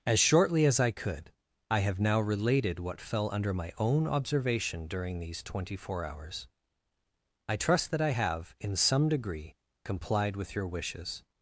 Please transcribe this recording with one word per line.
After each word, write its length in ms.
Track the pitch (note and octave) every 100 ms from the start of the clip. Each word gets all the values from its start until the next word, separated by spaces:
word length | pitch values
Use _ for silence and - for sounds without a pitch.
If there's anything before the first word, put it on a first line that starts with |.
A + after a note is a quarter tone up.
As 160 | - A2
shortly 460 | - D#3 F#3+ E3
as 140 | D3+ B2
I 100 | B2
could 420 | - - D#2 - _ _ _ _
I 120 | A2
have 180 | G2+ G2
now 200 | G#2+ A2
related 600 | G#2+ G#2 A2 C3+ G#2 F2
what 200 | F2 F2
fell 320 | - A2 G#2+
under 220 | G2+ G2+
my 180 | F#2 E2+ -
own 300 | A2 D3 D#3
observation 800 | C#3+ C3 D3 B2+ A#2 - E2+ D#2+
during 320 | F#2 F2+ F2
these 240 | E2 E2
twenty 320 | - G2+ F2+
four 280 | G2 - F2+
hours... 440 | D#2+ D2 D#2+ - - _ _ _ _ _ _ _ _ _ -
I 80 |
trust 360 | G#2+ - F3+ -
that 100 | D3+
I 100 | D#3
have, 460 | A#2 G2+ E2 G2 -
in 160 | G#2 F#2+
some 320 | - C3+ D#3
degree, 480 | D3 G#2+ D#2 D2+ _ _ _
complied 520 | - G2 - G#2+ G#2 G2
with 180 | F#2
your 140 | G#2 F#2
wishes. 560 | F2 - E2+ F2 - _ _